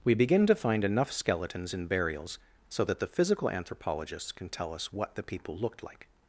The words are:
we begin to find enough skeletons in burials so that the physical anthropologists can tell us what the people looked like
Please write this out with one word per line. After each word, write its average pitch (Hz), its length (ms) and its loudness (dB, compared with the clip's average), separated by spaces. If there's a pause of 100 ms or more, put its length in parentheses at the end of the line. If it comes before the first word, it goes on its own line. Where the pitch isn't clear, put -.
we 120 120 6
begin 165 320 6
to 214 80 8
find 107 280 2
enough 104 280 2
skeletons 87 600 -2
in 90 120 -4
burials 85 540 -2 (300)
so - 140 0
that 95 160 0
the - 60 0
physical 180 440 2
anthropologists 78 800 -6
can 92 160 -12
tell 82 240 -6
us - 200 -10
what 101 260 -6
the 104 80 -6
people 85 340 -8
looked 110 260 -6
like - 240 -16 (220)